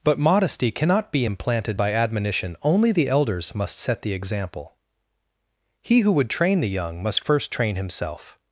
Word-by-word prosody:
But 150 -1 +3
modesty 155 - +3
cannot 185 - 0
be 140 -5 0
implanted 110 0 -3
by 105 +1 0
admonition 105 -6 -1
only 200 +10 +3
the 165 -8 +1
elders 110 - 0
must 100 -1 -2
set 120 -3 +1
the 105 - -4
example. 95 -5 -6 1.1
He 240 +1 +4
who 210 -2 +3
would 135 - +1
train 180 - +2
the 130 - -1
young 90 -3 -6
must 105 -1 0
first 150 -1 +1
train 110 -5 -1
himself. 95 -1 -4
115 Hz, 170 wpm, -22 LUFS, 100-155 Hz, 1.1 s, He